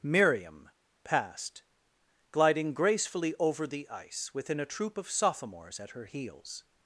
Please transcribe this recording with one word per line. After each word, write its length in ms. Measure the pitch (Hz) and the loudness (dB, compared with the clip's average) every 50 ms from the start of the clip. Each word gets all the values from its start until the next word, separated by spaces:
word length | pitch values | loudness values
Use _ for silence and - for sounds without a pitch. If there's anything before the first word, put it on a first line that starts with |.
| - | -2
Miriam 680 | 143 156 190 202 170 131 101 90 82 78 76 71 - _ _ _ _ _ _ _ | 2 4 6 6 6 4 2 -4 -12 -18 -18 -20 -20 _ _ _ _ _ _ _
passed, 580 | - 160 139 107 92 - - - - _ - _ _ _ _ _ _ _ _ _ _ _ _ _ _ | 2 2 2 2 0 -10 -10 -12 -12 _ -16 _ _ _ _ _ _ _ _ _ _ _ _ _ _
gliding 420 | - 156 156 156 156 156 156 156 135 | 4 6 6 6 6 4 0 -2 0
gracefully 640 | 135 165 208 220 208 - - - 180 165 160 156 | 2 4 4 4 2 -2 -2 -2 -2 -2 -2 0
over 300 | - 175 160 147 139 156 | 2 2 2 2 0 -4
the 200 | 139 127 143 143 | -6 -6 -8 -8
ice 460 | - 113 95 90 - - - - - - | -10 -12 -12 -12 -10 -10 -10 -10 -6 -6
within 260 | 135 139 - 156 151 | -8 -4 -2 -2 -2
a 60 | 143 | -2
troop 320 | 143 - - 214 214 - | -6 -4 -4 -4 -4 -4
of 120 | 202 180 - | -8 -8 -4
sophomores 720 | - - 214 190 151 - 139 110 92 85 82 87 - - | 0 2 2 2 2 0 -10 -10 -10 -12 -14 -14 -12 -12
at 120 | 101 - | -12 -12
her 140 | - 123 113 | -12 -12 -12
heels. 580 | 98 - 143 131 104 73 69 - - - - _ _ _ _ _ | -10 -8 -8 -8 -8 -10 -14 -14 -14 -14 -14 _ _ _ _ _